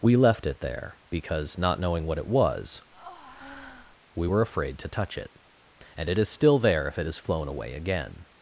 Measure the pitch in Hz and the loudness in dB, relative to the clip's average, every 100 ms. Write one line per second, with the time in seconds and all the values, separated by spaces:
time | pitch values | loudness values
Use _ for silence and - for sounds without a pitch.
0 | 117 123 123 110 76 67 67 62 - - | 6 8 6 4 -2 -4 -6 -6 -10 -16
1 | _ 85 - 80 76 - 90 - 90 85 | _ -6 -2 -4 -2 0 0 2 0 0
2 | 78 80 - 131 87 50 50 - - - | -2 -4 0 2 4 0 -8 -12 -14 -20
3 | - 359 262 - 269 277 269 - - - | -18 -18 -20 -18 -18 -16 -18 -20 -20 -20
4 | _ 85 85 101 113 - 69 67 - - | _ -4 0 2 0 -2 -4 -6 -8 -6
5 | 98 - - - _ _ _ _ - - | -6 -6 -12 -18 _ _ _ _ -20 -8
6 | 80 92 107 - 151 143 110 82 71 - | -2 0 0 4 4 6 4 2 0 -4
7 | 80 - - 82 73 69 57 69 87 92 | -6 -6 -2 -2 -2 -6 -8 -8 -4 -4
8 | 57 50 - _ | -6 -12 -20 _